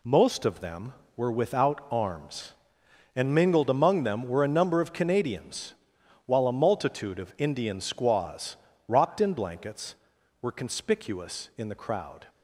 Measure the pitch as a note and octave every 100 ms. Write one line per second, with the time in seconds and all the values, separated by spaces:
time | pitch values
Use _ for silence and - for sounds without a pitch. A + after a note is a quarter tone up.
0 | A#2+ C#3+ B3 - A#2 F2 F2 E2+ A#2 -
1 | _ - A#2+ A#2 A2+ C3 C#3 D3 - A#2
2 | G2+ E2 - - - - _ _ _ _
3 | _ B2+ C3 D3+ F3+ E3+ C3+ C3 E3 G3
4 | A#2+ G#2 B2 C3 C#3+ D#3 F3+ E3+ E3 -
5 | E3+ G3 E3+ F2+ - - - - _ _
6 | _ _ - B2+ B2+ B2+ E3 G#3 C#3 -
7 | G#2 F#2 F#2 - D3 C#3+ A2 F#2+ - -
8 | B2 G#2 E2 D2 - - _ _ - B2
9 | E3+ - G#3 D3+ F#2 F2 G#2 G#2+ - -
10 | _ _ _ _ B2 - B2+ - - G#3+
11 | - F#2 F2 - - - G#2+ G2+ - G#2
12 | D2+ D2+ - _